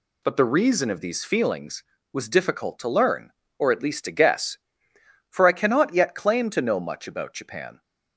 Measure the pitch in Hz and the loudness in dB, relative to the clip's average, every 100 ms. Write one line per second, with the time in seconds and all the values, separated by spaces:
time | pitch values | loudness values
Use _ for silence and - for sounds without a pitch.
0 | _ _ 139 - 117 147 247 220 123 90 | _ _ -2 2 2 4 2 0 -2 -4
1 | 87 82 - 208 180 80 73 - _ _ | -6 -8 -4 0 0 -2 -10 -16 _ _
2 | _ 135 110 180 180 - 101 - 120 156 | _ -8 0 0 0 -4 -8 -6 -2 0
3 | 254 71 55 _ _ _ 139 117 143 143 | 0 -2 -10 _ _ _ 0 0 -2 -6
4 | 101 87 151 - - - _ _ _ _ | -8 4 4 4 -6 -10 _ _ _ _
5 | _ _ _ - 180 180 208 262 202 175 | _ _ _ 4 4 4 0 2 2 2
6 | 170 - 202 240 233 175 120 98 85 78 | 0 0 0 0 -2 -2 0 -2 -4 -10
7 | - 90 69 - - 87 62 - _ _ | -10 -10 -10 -12 -14 -12 -14 -16 _ _
8 | _ | _